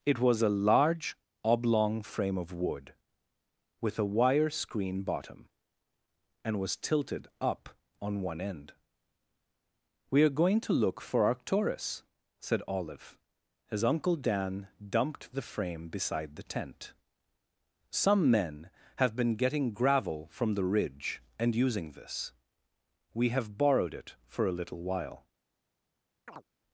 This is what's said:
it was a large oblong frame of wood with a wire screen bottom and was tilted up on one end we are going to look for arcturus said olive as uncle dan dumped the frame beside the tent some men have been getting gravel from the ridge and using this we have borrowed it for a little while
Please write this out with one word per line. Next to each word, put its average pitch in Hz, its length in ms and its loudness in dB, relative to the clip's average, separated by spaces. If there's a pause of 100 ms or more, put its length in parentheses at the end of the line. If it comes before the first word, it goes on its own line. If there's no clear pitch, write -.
it 139 140 2
was 120 240 4
a 110 80 6
large 120 640 4 (280)
oblong 113 580 4
frame 98 380 -2
of 85 120 -6
wood 80 440 -4 (840)
with 110 180 -2
a 104 60 2
wire 127 440 2
screen 95 540 -4
bottom 87 440 -6 (960)
and 107 160 0
was 95 160 -2
tilted 139 520 -2 (120)
up - 360 -4 (260)
on 101 220 -2
one 82 180 -4
end 85 320 -8 (1400)
we 139 140 6
are 143 120 4
going 185 260 4
to 156 200 0
look 98 200 0
for 113 240 2
arcturus - 760 -2 (380)
said - 280 -2
olive 85 520 -6 (500)
as 107 140 -2
uncle 160 320 2
dan 98 540 -2 (120)
dumped 117 520 -2
the 131 140 -6
frame 85 400 -4
beside 80 480 -4
the - 140 -12
tent - 460 -8 (960)
some 190 400 4
men 85 400 0 (240)
have 120 200 0
been 117 200 2
getting 127 360 0
gravel 101 580 0
from 110 240 -2
the 98 120 0
ridge 87 560 -2 (160)
and 117 180 0
using 110 360 0
this - 420 -12 (800)
we 120 160 2
have 113 280 -2
borrowed 120 360 2
it - 220 -12 (100)
for - 220 -2
a 90 100 0
little 87 240 -6
while 90 460 -4 (1500)